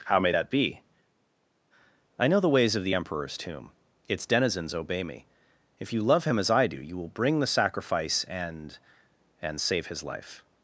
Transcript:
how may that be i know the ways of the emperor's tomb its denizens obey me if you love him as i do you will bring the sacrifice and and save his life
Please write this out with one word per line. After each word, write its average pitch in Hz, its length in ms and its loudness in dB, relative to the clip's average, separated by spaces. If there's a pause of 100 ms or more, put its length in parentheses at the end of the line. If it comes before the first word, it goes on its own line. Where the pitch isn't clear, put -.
how 98 140 4
may 92 120 4
that 85 200 2
be 131 340 -2 (1300)
i 131 120 4
know 190 100 6
the 180 100 4
ways 120 280 6
of 92 80 0
the 95 100 0
emperor's 80 460 -4
tomb 73 340 -10 (380)
its 98 180 -4
denizens 101 480 0
obey 87 300 -4
me 67 220 -12 (520)
if - 140 -8
you 110 100 0
love 151 220 4
him 135 120 2
as 98 140 0
i 120 160 6
do 69 160 -8
you 82 140 -10
will 85 120 -8
bring 143 300 0
the 135 80 0
sacrifice 92 800 -2
and 82 520 -10 (640)
and 78 200 -6
save 85 260 -2
his 78 160 -10
life - 400 -12 (200)